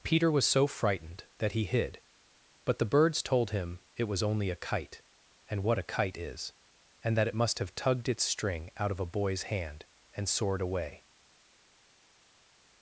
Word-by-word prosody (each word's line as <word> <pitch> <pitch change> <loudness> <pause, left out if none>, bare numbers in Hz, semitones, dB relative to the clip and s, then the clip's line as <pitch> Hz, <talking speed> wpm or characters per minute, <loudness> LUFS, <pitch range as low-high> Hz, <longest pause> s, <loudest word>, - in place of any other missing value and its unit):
Peter 165 0 +4
was 145 -3 +5
so 135 +1 +6
frightened 95 - -2
that 105 -2 0
he 110 +1 0
hid, - - -1 0.6
but - - +1
the - - +3
birds 155 +7 +5
told 120 -5 +2
him 90 -4 -4 0.2
it 120 - 0
was 100 -3 -1
only 105 -2 +1
a 90 - -2
kite, - - -5 0.5
and 100 -2 -3
what 115 0 +3
a - - -4
kite 95 +2 -1
is, 85 - -7 0.5
and 115 0 +1
that 110 0 +4
it - - -5
must 115 0 +2
have 95 - -5
tugged 130 -2 0
its 125 - +3
string 90 -4 -1
out 105 -1 -1
of 100 - -4
a 95 - -1
boy's 95 +1 -1
hand, 85 -8 -5 0.3
and 100 -1 -4
soared 95 0 +2
away. 90 -1 -4
105 Hz, 180 wpm, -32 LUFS, 95-115 Hz, 0.6 s, so